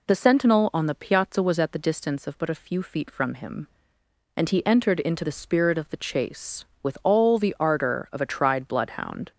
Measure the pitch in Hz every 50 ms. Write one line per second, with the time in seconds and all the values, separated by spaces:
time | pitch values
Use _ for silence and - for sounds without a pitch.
0 | _ - 196 - - 247 262 277 - 240 220 214 214 - - 165 160 151 143 _
1 | - - 196 190 190 _ - 196 185 185 165 165 160 156 - 160 - 160 160 -
2 | - 151 143 143 - 147 - _ 165 160 160 - _ - 180 180 185 - - 160
3 | 143 - - - 135 123 123 123 110 78 - - 151 _ _ _ _ _ _ _
4 | _ _ _ _ _ _ _ - 165 - 196 180 - 208 226 247 - 214 180 165
5 | - 165 165 - 170 156 147 - - _ 170 165 170 170 165 160 151 _ - -
6 | - - - 139 120 - - - - - - - - _ _ _ - 139 - -
7 | _ 185 202 220 226 233 233 220 208 196 - _ 156 156 156 143 139 123 127 -
8 | - _ - 139 143 - - - 147 135 135 131 131 _ 127 123 117 - - -
9 | 50 50 50 50 - - _